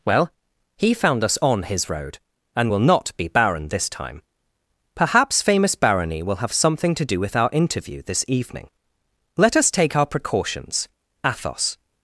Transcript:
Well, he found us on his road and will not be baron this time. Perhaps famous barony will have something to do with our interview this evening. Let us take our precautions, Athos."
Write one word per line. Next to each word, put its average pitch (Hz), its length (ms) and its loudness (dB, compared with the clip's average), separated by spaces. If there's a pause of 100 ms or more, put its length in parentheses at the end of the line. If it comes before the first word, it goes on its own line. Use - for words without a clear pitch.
Well, 123 260 2 (460)
he 226 160 2
found 139 300 2
us 107 180 0
on 120 220 2
his 92 260 -4
road 73 300 -8 (360)
and 120 160 2
will 101 100 2
not 156 380 4
be 85 100 -4
baron 87 400 2
this 95 220 -4
time. 65 320 -10 (760)
Perhaps 233 460 2
famous 196 340 2
barony 85 460 0
will 95 160 -4
have 113 140 -6
something 160 440 0
to 156 100 -4
do 95 140 -2
with 98 160 -4
our 120 160 2
interview 95 500 -2
this - 260 -4
evening. 127 400 -4 (680)
Let 220 180 4
us 285 160 4
take 160 240 0
our 147 100 4
precautions, - 800 -4 (380)
Athos." - 520 -4 (260)